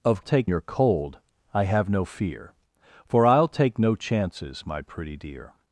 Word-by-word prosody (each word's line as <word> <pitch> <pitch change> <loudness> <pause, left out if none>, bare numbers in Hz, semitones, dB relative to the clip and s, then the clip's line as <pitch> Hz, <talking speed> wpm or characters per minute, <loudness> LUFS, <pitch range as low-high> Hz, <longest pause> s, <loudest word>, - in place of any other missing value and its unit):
"Of 115 -5 +1
take 125 0 0
your 90 -5 -1
cold 75 - -1 0.3
I 100 - +2
have 105 0 +1
no 100 -2 0
fear, 85 - -8 0.5
For 120 0 +5
I'll 150 +6 +7
take 140 -7 0
no 110 0 +3
chances, 100 - -5
my - - -7
pretty 75 -3 -12
dear!" 70 -2 -16
100 Hz, 170 wpm, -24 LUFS, 85-120 Hz, 0.5 s, I'll